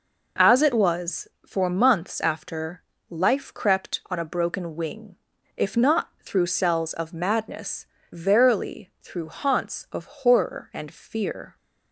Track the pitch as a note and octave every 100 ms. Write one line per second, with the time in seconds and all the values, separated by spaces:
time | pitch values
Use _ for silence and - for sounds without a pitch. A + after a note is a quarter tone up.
0 | _ _ _ - F#3+ B3+ D4 A#3 F#3+ E3+
1 | F3 - - _ _ G3 F3+ F3+ B3+ F#3
2 | E3+ - - D#3 - D#3+ D#3+ F3 _ _
3 | _ E3 F#3 C#4 - - G#3+ F#3+ - -
4 | - F3 D#3+ F3 E3+ F3 F3 D#3 D#3+ -
5 | - - _ _ _ - G3 A3+ C4 D#4+
6 | - _ - G3 F3 - F3 E3 E3 -
7 | D#3+ E3 F3+ A3 A3 - - - - _
8 | _ F3 E3+ G#3+ B3+ G3+ - - F#3+ _
9 | - F3+ D#3 - C#4+ A#3 - - - E3+
10 | - - A#3+ A#3+ E3 - - - D3+ -
11 | - A3 F#3+ - - _ _ _ _